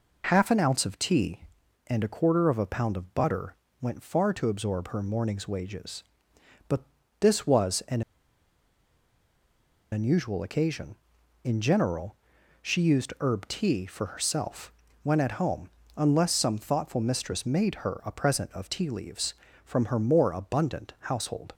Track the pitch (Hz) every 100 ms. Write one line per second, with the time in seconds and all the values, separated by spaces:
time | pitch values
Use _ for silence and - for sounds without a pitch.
0 | _ _ - 185 196 226 147 131 101 -
1 | - 170 82 87 - _ _ _ _ 117
2 | 107 - 165 165 170 110 98 - 117 92
3 | 90 - 156 92 92 _ _ _ 123 -
4 | - 165 202 - 120 101 107 92 87 104
5 | 98 110 113 101 - 98 90 98 - -
6 | _ _ _ _ _ - _ 139 _ _
7 | _ _ 208 208 - 127 95 - - 123
8 | - _ _ _ _ _ _ _ _ _
9 | _ _ _ _ _ _ _ _ _ 110
10 | 110 175 117 95 95 147 160 143 71 -
11 | _ _ _ _ 127 110 110 202 117 82
12 | 92 _ _ _ _ _ - - 170 139
13 | - - 139 107 - - 208 107 92 -
14 | 107 - - 156 110 - - _ _ _
15 | 147 156 131 110 175 80 90 _ _ -
16 | 151 147 170 - 127 107 - 147 165 127
17 | 113 127 - - 120 151 214 - - -
18 | 110 - 143 135 - - - - 165 104
19 | 78 - - - - - - 131 110 120
20 | 110 160 117 85 95 135 160 - - -
21 | - 123 - - -